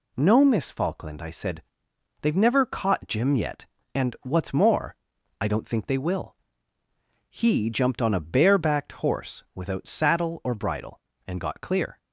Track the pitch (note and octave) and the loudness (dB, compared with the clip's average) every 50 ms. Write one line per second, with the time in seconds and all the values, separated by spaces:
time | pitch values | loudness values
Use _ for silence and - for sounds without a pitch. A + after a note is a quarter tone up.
0 | _ _ _ - C#3+ F3+ A3 C4 C#4+ C#4 B3 E3+ - - - - G2+ E2 D#2+ - | _ _ _ 0 4 6 6 6 6 6 4 2 0 -4 -4 -2 -2 -2 -2 -6
1 | - D#2 D2+ D2+ E2 E2 D#2+ - - F#2+ E2+ D#2+ _ _ _ _ _ _ _ _ | -10 -10 -8 -8 -8 -8 -8 -4 -4 -4 -4 -6 _ _ _ _ _ _ _ _
2 | _ _ _ _ - D3+ D3 F#3 G#3+ A#3+ A#3+ C#4 B3+ - - - - G3 F#3+ - | _ _ _ _ -4 -2 2 2 2 4 4 2 0 0 -4 -4 0 0 -2 -2
3 | - - - G#2+ A#2 C#3 C#3+ A#2+ E2 B1 - - - _ _ _ _ _ _ C#3 | -2 -6 -4 0 0 2 2 2 0 -2 -6 -10 -18 _ _ _ _ _ _ -2
4 | C3 B2 - - _ B2 C#3+ E3 - - - C#3+ F#3 A3+ G3 - - - - _ | -2 -2 -2 -6 _ 0 0 0 0 0 0 4 4 4 4 2 -4 -8 -14 _
5 | _ _ _ _ _ _ _ _ G#2 G#2+ G#2 A2+ - - - A2+ - - C3+ C3+ | _ _ _ _ _ _ _ _ -2 -2 -2 -2 -2 -2 -4 -4 -2 -2 -4 -2
6 | C3 E3 F#3+ F3 - - _ _ _ _ _ _ _ _ _ _ _ _ _ _ | -2 -2 -4 -4 -6 -10 _ _ _ _ _ _ _ _ _ _ _ _ _ _
7 | _ _ _ _ _ _ _ - - A#3 G3+ B2 G#2 A#2 A2+ - C3 B2+ B2 - | _ _ _ _ _ _ _ 0 2 2 2 2 0 -2 0 0 0 0 0 0
8 | B2 A2+ G#2 F2+ D#2 E2 - B2+ D#3+ F#3+ G3+ F#3 D#3 D#3 D3 D3 - - - - | 0 0 0 0 -2 0 2 4 6 6 4 4 2 0 0 -2 -4 -8 -10 -4
9 | - D3 G#2 - - - - - _ _ _ F#2+ F#2 F#2+ F#2+ - _ - - - | -2 -2 -2 -2 -4 -10 -12 -14 _ _ _ -10 -6 -4 -6 -6 _ -6 -2 0
10 | D#3 D3 E3 E3+ F3 E3 E3 - _ B2+ A#2+ G2+ - F2+ D#2 C2 - A1 - _ | 2 2 2 2 -2 -4 -6 -6 _ -4 -4 -2 -2 -2 -2 -4 -8 -12 -16 _
11 | _ _ _ _ _ - F2+ F2+ - D#2+ - - - - F#3 F#3+ - - - _ | _ _ _ _ _ -8 -6 -4 -4 -4 -6 -6 -6 -4 -2 -2 -2 -4 -8 _
12 | _ _ | _ _